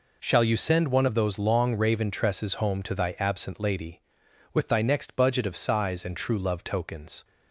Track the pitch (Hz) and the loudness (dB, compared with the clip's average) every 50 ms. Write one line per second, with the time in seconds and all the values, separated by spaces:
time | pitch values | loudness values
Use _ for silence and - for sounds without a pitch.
0 | _ _ _ _ - - - 123 120 113 113 110 - - 160 165 170 139 127 131 | _ _ _ _ -2 2 4 4 4 4 2 2 4 2 4 2 2 2 2 2
1 | 135 127 110 113 107 107 98 - 101 107 113 120 123 123 120 101 110 110 113 104 | 2 2 2 2 0 0 0 0 0 2 2 2 2 0 0 2 2 2 2 2
2 | 110 104 - - - 107 95 - 113 98 - - 110 104 98 98 95 - 101 92 | 0 -2 -2 0 0 0 0 0 -2 -4 -2 -2 0 0 0 -2 -4 -4 -2 -2
3 | 90 87 - - 98 101 101 - - - 90 - 104 104 98 87 82 82 82 _ | -2 -2 -2 -2 -2 -2 0 0 -4 -4 -4 -4 -2 -2 -2 -2 -6 -10 -12 _
4 | _ _ _ _ _ _ _ _ - _ _ 156 - - 127 110 110 120 143 139 | _ _ _ _ _ _ _ _ -20 _ _ -4 0 2 0 2 2 2 0 0
5 | - - _ - 127 131 123 127 104 101 87 - - - 117 107 104 95 92 90 | -2 -6 _ 2 2 2 2 0 -2 -2 -2 -2 0 0 0 0 0 -2 -2 -4
6 | - 92 90 - - - 117 101 92 92 90 85 - - - 92 85 - 85 78 | -4 -4 -6 -6 -2 -2 -2 0 0 -2 -2 -2 -4 -4 -4 -4 -4 -6 -10 -12
7 | 76 - - - - _ _ _ _ _ | -10 -12 -12 -14 -14 _ _ _ _ _